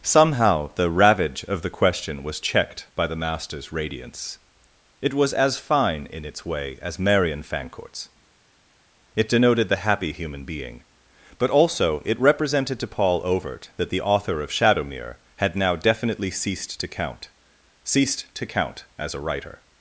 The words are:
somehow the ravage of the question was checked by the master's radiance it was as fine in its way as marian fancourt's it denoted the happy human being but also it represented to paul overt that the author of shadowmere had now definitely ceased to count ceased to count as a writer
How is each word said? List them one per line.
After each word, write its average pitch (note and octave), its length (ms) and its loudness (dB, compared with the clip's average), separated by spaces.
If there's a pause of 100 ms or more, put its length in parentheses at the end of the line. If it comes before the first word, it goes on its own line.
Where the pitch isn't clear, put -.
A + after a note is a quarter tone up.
somehow A2+ 680 4
the F2 160 2
ravage F2+ 540 4
of F#2+ 180 -4
the F#2 80 -4
question E2 540 0
was D2+ 160 -6
checked - 560 -2
by E2+ 100 0
the D#2+ 120 -6
master's D#2+ 520 -6
radiance D2 680 -8 (640)
it C3+ 100 0
was C#3 220 2
as C3+ 240 2
fine G2+ 520 0
in D#2 140 -10
its - 220 -12
way C#2+ 340 -6
as F2 180 -8
marian F#2 440 2
fancourt's - 680 -10 (1080)
it A2 140 2
denoted A#2 400 4
the F#2+ 180 0
happy G2 240 0
human D2 320 -10
being C2 400 -10 (560)
but - 120 0
also F#2 540 2
it G#2+ 140 -2
represented C3+ 640 2
to A#2 60 -4
paul F2+ 360 2
overt F2 540 -4
that F2 140 -2
the F#2 100 0
author F#2+ 400 0
of C#2+ 100 -6
shadowmere C#2 680 0 (180)
had F#2+ 180 -2
now F#2 220 2
definitely G#2+ 540 0
ceased - 500 -6
to F2+ 80 -8
count C2+ 400 -8 (560)
ceased - 500 0
to - 100 -6
count D#2 420 -4 (120)
as D2+ 160 -6
a C#2 60 -6
writer D2 400 -6 (200)